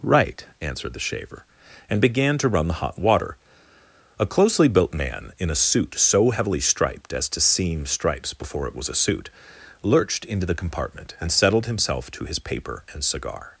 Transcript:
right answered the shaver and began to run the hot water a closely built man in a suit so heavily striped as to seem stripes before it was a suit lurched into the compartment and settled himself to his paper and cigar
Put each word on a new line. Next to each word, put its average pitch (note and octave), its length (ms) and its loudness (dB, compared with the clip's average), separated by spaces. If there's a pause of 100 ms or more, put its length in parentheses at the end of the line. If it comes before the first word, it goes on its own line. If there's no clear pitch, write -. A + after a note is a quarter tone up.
right - 420 2 (160)
answered C2 320 -8
the - 60 -12
shaver - 460 -8 (440)
and G#2+ 120 2
began C3+ 380 2
to C3+ 100 2
run E2+ 180 2
the E2+ 140 -2
hot - 160 -4
water G2+ 400 2 (800)
a G#2+ 80 0
closely F#3 420 4
built F#2 260 4
man C2+ 440 -6
in F2 120 -2
a D2+ 60 -2
suit - 420 0
so A2 340 4
heavily G2+ 280 -2
striped - 540 -2
as B1+ 160 -4
to - 120 -4
seem E2 440 2
stripes - 480 -2
before - 340 -6
it - 80 -8
was - 140 -6
a - 60 -8
suit - 340 0 (540)
lurched - 420 2
into F#2+ 200 -2
the F2 100 -2
compartment - 640 -8
and F2 120 -4
settled A2 340 4
himself E2+ 460 -4
to - 140 -8
his - 140 -8
paper - 440 -8 (100)
and C#2+ 100 -8
cigar - 460 -6 (100)